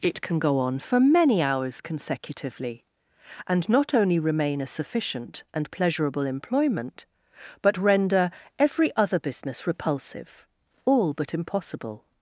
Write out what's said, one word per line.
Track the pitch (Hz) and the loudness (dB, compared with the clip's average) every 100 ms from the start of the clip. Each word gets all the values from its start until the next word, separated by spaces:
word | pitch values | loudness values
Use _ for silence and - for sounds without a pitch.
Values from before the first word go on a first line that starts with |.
It | 180 - | -2 -4
can | - 165 | -4 0
go | 151 135 | 2 2
on | 127 131 | 0 -4
for | - 247 | 0 4
many | 262 339 311 202 | 6 6 6 4
hours | 139 135 131 - | 2 0 -2 -6
consecutively, | - 156 - 135 - 143 135 - 127 117 _ _ _ _ - - | -6 -6 -4 -8 -6 -8 -8 -6 -8 -8 _ _ _ _ -20 -16
and | - 180 170 | -2 0 4
not | 240 285 | 2 4
only | 254 196 170 | 2 4 2
remain | 156 156 147 143 | 2 0 0 -2
a | 185 | -4
sufficient | - 147 233 - 123 120 - - | -6 -4 -4 -4 -8 -8 -12 -8
and | 151 151 | -6 -6
pleasurable | - 180 160 151 139 | 0 -2 0 -2 0
employment, | 139 135 - 262 302 170 120 - - _ _ - - - | -2 -4 -2 0 2 0 -4 -12 -18 _ _ -20 -20 0
but | 196 196 | 0 2
render | 202 196 190 190 180 - - _ | 2 4 4 2 2 -4 -20 _
every | - - 311 | 0 2 0
other | - 202 180 | 2 2 0
business | 143 - 135 - - | -2 -6 -8 -6 -4
repulsive, | 170 160 143 - - - - _ _ _ _ - | -2 -2 -4 -6 -12 -14 -20 _ _ _ _ 2
all | 269 175 | 2 2
but | 143 151 | -2 -4
impossible. | 165 170 196 - - 113 107 _ _ | -4 -2 -4 -4 -10 -10 -12 _ _